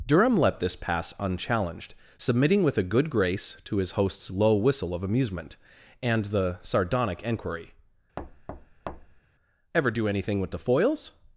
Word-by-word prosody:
Durham 205 - +5
let 160 - +3
this 90 0 -1
pass 85 -1 -3
unchallenged, 95 -1 -3 0.2
submitting 145 +11 +3
with 140 -7 +1
a 105 - +3
good 120 - +1
grace 95 - 0
to 105 - -4
his 95 -2 0
host's 100 -1 0
low 105 +3 +4
whistle 105 -5 +2
of 90 +2 -6
amusement, 95 - -2 0.4
and 115 -4 0
the 95 -3 -1
sardonic 95 0 0
enquiry: 85 -8 -6 2.0
"Ever 120 - +3
do 115 -2 -1
anything 100 0 -2
with 95 - -5
the - - -6
foils? 260 - +1
105 Hz, 145 wpm, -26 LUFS, 90-125 Hz, 2.0 s, Durham